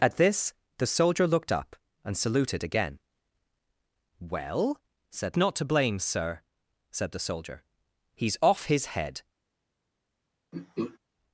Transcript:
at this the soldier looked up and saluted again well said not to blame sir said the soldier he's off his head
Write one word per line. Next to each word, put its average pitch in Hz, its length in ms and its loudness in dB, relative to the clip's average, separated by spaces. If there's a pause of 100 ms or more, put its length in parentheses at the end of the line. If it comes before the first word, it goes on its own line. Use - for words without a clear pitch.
at 123 160 2
this 196 360 4 (260)
the 127 80 0
soldier 175 400 2
looked 165 240 0
up 73 240 -2 (280)
and 98 140 -4
saluted 120 460 0
again 85 360 -2 (1200)
well 90 600 -2 (300)
said - 260 -6
not 185 200 2
to 156 80 -4
blame 131 340 2
sir 82 440 -4 (500)
said 92 180 -4
the 92 80 -10
soldier 82 460 -8 (500)
he's 110 260 -2
off 160 260 4
his 147 220 0
head 73 360 -8 (2000)